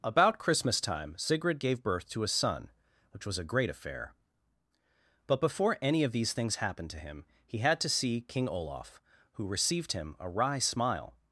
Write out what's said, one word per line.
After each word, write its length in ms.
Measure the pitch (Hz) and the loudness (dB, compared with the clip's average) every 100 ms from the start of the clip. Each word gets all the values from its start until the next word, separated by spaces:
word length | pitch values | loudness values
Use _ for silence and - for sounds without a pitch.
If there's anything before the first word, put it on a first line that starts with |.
About 360 | - 131 196 - | 4 6 6 6
Christmas 420 | - 156 127 - | 2 2 2 0
time 320 | - 78 76 | -2 -4 -6
Sigrid 440 | 76 - 156 175 147 | -8 0 2 2 0
gave 240 | 131 127 | 0 0
birth 260 | 110 90 - | 0 -2 -2
to 120 | 113 | -4
a 60 | 107 | 0
son, 420 | - 123 71 - _ _ _ _ | 2 0 -2 -8 _ _ _ _
which 160 | 104 107 | -10 -6
was 120 | 90 | -6
a 60 | |
great 240 | 80 120 113 | -2 -2 -2
affair. 460 | - 73 65 57 _ _ _ _ _ _ _ _ _ _ _ - | -4 -10 -10 -12 _ _ _ _ _ _ _ _ _ _ _ 0
But 160 | 135 | 2
before 340 | 156 - 202 - | 2 2 2 2
any 220 | 135 160 | 2 4
of 80 | 139 | 2
these 200 | 120 110 | 2 0
things 240 | - 117 - | 0 -2 0
happened 340 | 104 90 82 | -2 -4 -10
to 60 | 80 | -10
him 300 | 76 73 - _ _ | -10 -12 -16 _ _
he 100 | 113 | 0
had 220 | 135 165 | 2 2
to 100 | 156 | 0
see 320 | - 127 117 | 0 2 0
King 260 | - 131 127 | -2 -2 -2
Olaf, 540 | 87 78 67 - - _ _ _ | -2 -4 -8 -12 -18 _ _ _
who 140 | - 98 | -8 -4
received 460 | 98 - 170 165 | 0 0 0 -2
him 220 | 95 78 - | -6 -6 -8
a 100 | 90 | -6
wry 300 | 92 131 139 | 0 0 2
smile. 580 | - 123 123 90 58 - _ | 0 2 0 0 -6 -18 _